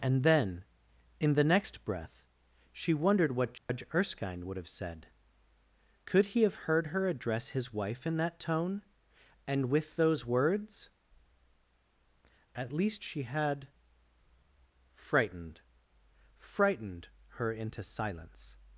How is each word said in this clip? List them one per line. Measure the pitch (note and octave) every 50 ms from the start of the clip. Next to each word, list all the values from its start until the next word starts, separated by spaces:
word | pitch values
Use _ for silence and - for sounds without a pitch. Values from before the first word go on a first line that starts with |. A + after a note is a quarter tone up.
And | - B2+ C3 C3+ B2+
then, | D#3+ D#3+ D3+ A#2 F#2+ F2+ F2+ - _ _ _ _ _ _ _ _ _ _ _
in | D#3+ D3+ C#3+
the | D3 D3
next | D3+ E3+ G3+ - - - - _
breath, | - F#2+ E2+ D#2+ - - - _ _ _ _ _ _ _ _ _ _ _
she | - - - D#3+
wondered | C#3+ D#3 G3 G3+ G3 F3 C#3+ B2+
what | B2 B2+ A#2+ -
Judge | - _ - B2 A#2 - _ -
Erskine | E3+ G3+ - - - - F#2 F2+ F2 F2+
would | F#2 F#2+
have | F#2 F2 -
said, | - - G2 E2+ E2+ E2 D#2 - _ _ _ _ _ _ _ _ _ _ _ _ _ _ _ _ _ _ _
could | - - F#3 G3+
he | G3+ - A#3 A3
have | G3+ - - -
heard | - D#3 E3 D#3+
her | D3 D#3 F#3+ F#3+
address | F#3 E3 B2 - A#2 A2 A#2 - -
his | - C3 B2 B2+
wife | G#2+ G#2 G2+ G2+ A#2 B2+ -
in | D#3+ E3
that | D#3+ D#3+ E3+ - _
tone, | - - D#3+ D#3+ E3+ F3+ G3 G3+ - _ _ _ _ _ _ _ - - _ _ _
and | - C#3 C#3 C3+ B2
with | C3+ D#3 D#3 - -
those | - D#3+ D#3+ D#3+ C#3 A#2
words. | A#2 A#2+ B2 C3+ D#3 F#3+ G#3 G#3 G#3+ - - - - _ _ _ _ - - _ _ _ _ _ _ _ _ _ _ _ _ _ _ _ _ _ _ _ _ _ _ _ _ _ _ _
At | A#2+ C3 B2 C#3+
least | D#3 G3 G#3+ G#3+ - -
she | - - D3+ C3
had | A2 C3+ D#3 D3+ D3 C#3+ C#3+ C#3 - _ _ _ _ _ _ _ _ _ _ _ _ _ _ _ _ _ _ _ _ _ _ _ _ _
frightened | - - - - C#3 A#2 F#2+ F2+ F2 E2+ D#2+ D#2+ - _ _ _ _ _ _ _ _ _ _ _ _ _ _ _
frightened | _ - - - - G3+ G3+ F#3 A2+ A2 G2+ F2+ E2+ E2+ - - - - - -
her | - A#2+ A2+
into | A2+ A2 A2+ A2 - - G2+
silence. | - - - A2 G#2+ F2 E2 D#2+ E2 - - - - - - - - -